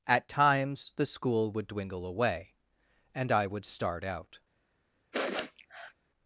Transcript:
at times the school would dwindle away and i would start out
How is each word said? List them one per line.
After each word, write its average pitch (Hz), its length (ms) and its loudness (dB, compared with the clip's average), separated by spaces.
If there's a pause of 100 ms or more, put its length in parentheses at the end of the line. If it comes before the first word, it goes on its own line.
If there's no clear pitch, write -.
at 123 200 4
times 139 680 2
the 147 100 2
school 110 460 0
would 104 160 -4
dwindle 95 400 -4
away 92 480 0 (580)
and 127 180 -2
i 104 140 6
would 101 200 -4
start 85 380 -2
out 92 360 -6 (1900)